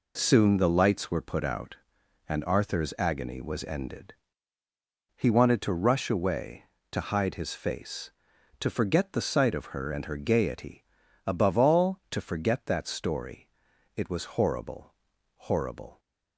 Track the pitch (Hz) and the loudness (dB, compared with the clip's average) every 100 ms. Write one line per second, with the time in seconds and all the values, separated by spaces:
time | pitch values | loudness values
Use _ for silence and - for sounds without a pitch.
0 | _ - - 123 104 98 90 87 98 98 | _ -6 4 6 6 4 4 6 4 4
1 | - 82 - 80 73 58 - - _ _ | -2 -6 -4 -4 -2 -6 -8 -18 _ _
2 | _ _ - 76 73 95 104 87 76 - | _ _ -6 -4 0 0 0 -2 -2 -2
3 | 87 73 64 64 67 78 - 76 64 67 | -2 -2 -6 -8 -8 -8 -6 -6 -6 -10
4 | - - _ _ _ _ _ _ _ _ | -16 -20 _ _ _ _ _ _ _ _
5 | _ _ 123 110 123 120 - 87 107 135 | _ _ 4 6 6 4 0 0 2 0
6 | - 101 92 73 52 60 _ _ _ - | 0 0 0 -2 -6 -14 _ _ _ -8
7 | - 104 98 - 80 - 95 60 - - | -2 0 0 -2 -8 -6 -6 -6 -10 -14
8 | - _ _ _ _ _ - - 104 156 | -14 _ _ _ _ _ -4 0 2 2
9 | 196 123 - 147 131 78 - 71 69 73 | 2 -4 -2 2 2 0 -6 -8 -4 -6
10 | 71 73 71 117 90 64 73 - _ _ | -6 -6 2 2 2 -4 -12 -16 _ _
11 | _ _ - 85 101 87 139 165 185 185 | _ _ -6 2 2 4 4 4 2 -4
12 | _ 107 - 85 82 120 - 87 - - | _ -8 -4 -2 0 -2 -2 -4 -4 -6
13 | 90 71 62 - _ _ _ _ _ - | -4 -4 -6 -14 _ _ _ _ _ -8
14 | 98 87 - - 95 64 60 - - _ | -4 -4 -4 0 2 0 -8 -14 -16 _
15 | _ _ _ _ - 92 65 60 57 - | _ _ _ _ -2 0 0 -8 -16 -20
16 | _ _ _ | _ _ _